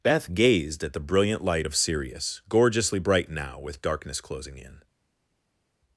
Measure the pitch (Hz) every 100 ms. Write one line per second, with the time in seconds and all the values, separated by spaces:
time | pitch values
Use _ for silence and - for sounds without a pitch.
0 | 120 151 - 90 123 98 73 78 76 80
1 | 73 95 104 110 92 82 78 78 - 76
2 | 65 - - - - 110 120 113 104 98
3 | 90 92 80 78 69 67 71 71 82 78
4 | 76 76 - 67 69 65 62 76 _ _
5 | _ _ _ _ _ _ _ _ _